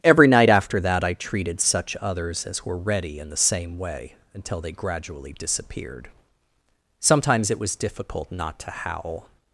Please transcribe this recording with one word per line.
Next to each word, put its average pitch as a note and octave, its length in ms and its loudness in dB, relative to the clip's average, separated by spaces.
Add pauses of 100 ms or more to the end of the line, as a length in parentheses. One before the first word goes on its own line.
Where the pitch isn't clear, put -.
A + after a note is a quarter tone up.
Every D#3+ 240 10
night A#2+ 220 8
after G2+ 320 4
that F2+ 240 0
I F2+ 100 -2
treated F2+ 460 -6
such - 400 -2
others F2 460 -6
as F#2+ 200 -10
were F2+ 120 -6
ready F2+ 420 -4
in D2+ 100 -12
the D2 80 -10
same F2 400 -2
way D#2+ 360 -10 (200)
until G2 280 -8
they E2 100 -8
gradually D#2 640 -8
disappeared. - 720 -8 (960)
Sometimes B2 500 2
it - 80 -2
was G#2 160 -4
difficult - 560 -8
not E2 280 -8
to - 120 -12
howl. E2 580 -10 (240)